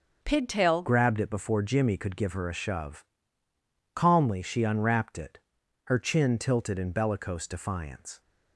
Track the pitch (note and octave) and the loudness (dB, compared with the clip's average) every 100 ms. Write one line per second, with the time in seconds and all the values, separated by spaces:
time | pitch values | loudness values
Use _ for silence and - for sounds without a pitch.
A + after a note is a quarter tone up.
0 | _ _ - D4+ B3 - F3+ E3 F3 A#2+ | _ _ 0 0 0 2 2 2 2 4
1 | A#2+ A2 G2+ G#2 - G#2+ G2+ C3 C3 F#2+ | 4 2 -2 -4 0 0 2 2 2 0
2 | G2+ F#2+ G2 F#2+ F2+ E2+ - F2 D2+ D2 | -4 -4 -4 -2 -6 -4 -4 -4 -6 -12
3 | _ _ _ _ _ _ _ _ _ - | _ _ _ _ _ _ _ _ _ 0
4 | E3+ F3 C3+ F#2+ F#2 A#2+ A2 G#2+ A2 A#2 | 4 6 4 0 -4 0 0 2 2 0
5 | A2 - D2 - _ _ _ _ - B2 | -2 -10 -12 -14 _ _ _ _ -2 -2
6 | - E3 C#3 A#2 - A#2+ - F#2+ F#2 F2+ | 0 2 2 0 0 0 0 -2 -2 0
7 | A2 G2+ - E2+ - F2+ - F#2 D2+ B1+ | -2 -2 -4 -8 -8 -8 -6 -6 -8 -12
8 | - - _ _ _ | -18 -20 _ _ _